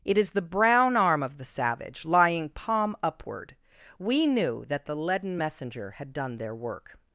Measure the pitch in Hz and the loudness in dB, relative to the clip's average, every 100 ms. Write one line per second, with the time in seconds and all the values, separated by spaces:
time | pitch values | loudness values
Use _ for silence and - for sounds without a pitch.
0 | - 196 202 202 170 185 226 240 254 240 | 2 2 2 -2 -2 2 4 6 4 4
1 | 185 151 135 143 127 - 120 117 - - | 4 2 0 -4 -4 0 0 -2 -8 -10
2 | 160 175 175 170 151 - - 220 214 208 | 2 4 6 2 -4 -8 -2 0 0 -2
3 | 160 - - 107 - - _ _ - - | -4 -4 -12 -12 -12 -20 _ _ -20 -8
4 | 190 269 311 254 156 113 117 143 - 151 | -2 2 2 2 0 -2 -6 -6 -4 -6
5 | 165 190 190 180 156 - 123 117 98 - | -2 -2 -4 -4 -4 -4 -8 -8 -10 -10
6 | 139 139 135 117 110 113 120 95 - - | -10 -6 -6 -6 -8 -6 -8 -8 -12 -20
7 | _ | _